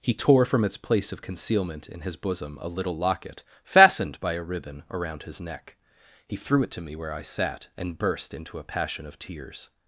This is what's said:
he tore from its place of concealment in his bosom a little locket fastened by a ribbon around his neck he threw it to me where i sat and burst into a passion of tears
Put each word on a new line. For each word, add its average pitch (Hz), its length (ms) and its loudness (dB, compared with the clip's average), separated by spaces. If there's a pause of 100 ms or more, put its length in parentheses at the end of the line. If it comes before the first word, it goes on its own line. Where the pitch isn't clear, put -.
he 120 140 0
tore 131 300 6
from 117 200 4
its 98 120 -2
place - 340 0
of - 100 -10
concealment 90 680 -2
in - 140 -12
his 85 140 -4
bosom 80 440 -4
a - 80 -6
little 87 300 -4
locket - 460 -2 (200)
fastened 190 560 6
by 87 140 -2
a 85 100 -4
ribbon 80 460 -6
around 82 340 -6
his 78 180 -10
neck 82 360 -10 (500)
he - 100 -4
threw 139 260 4
it 110 120 0
to 90 80 -6
me 78 140 -8
where 80 180 -6
i 76 100 -6
sat - 440 -2 (100)
and 87 220 -4
burst 95 340 -2
into 80 260 -10
a 73 60 -10
passion 80 420 -4
of 73 120 -14
tears - 520 -10 (160)